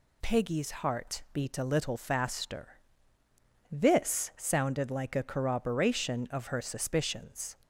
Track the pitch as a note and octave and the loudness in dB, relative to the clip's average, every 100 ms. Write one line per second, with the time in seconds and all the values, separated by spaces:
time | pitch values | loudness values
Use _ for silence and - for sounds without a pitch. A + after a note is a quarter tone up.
0 | _ _ - A#3 F3+ D#3+ C#3+ - D3+ A#2+ | _ _ 4 4 4 -2 -2 -2 -2 -2
1 | - - - C#3+ C3+ - C3 D3 C#3+ A#2 | -6 -12 -6 -4 -2 -2 2 2 2 -6
2 | - C3 B2+ - - G2 - - _ _ | 0 0 0 -2 -6 -8 -12 -20 _ _
3 | _ _ _ _ _ _ _ D3 A#3 F4+ | _ _ _ _ _ _ _ 4 6 6
4 | - - - - - D#3 C3+ C3+ B2+ C3 | 4 -4 -4 -6 0 2 2 0 -2 -2
5 | C3 C3+ - C3+ C3 B2 B2 A#2+ G#3 A#3+ | -2 -2 -2 -2 0 0 0 2 2 2
6 | - A#2+ B2 C#3 A#2+ B2+ - - - D#3+ | -2 -2 -2 -6 -4 -6 -6 -6 0 0
7 | - - - - - - | 0 -6 -10 -12 -12 -12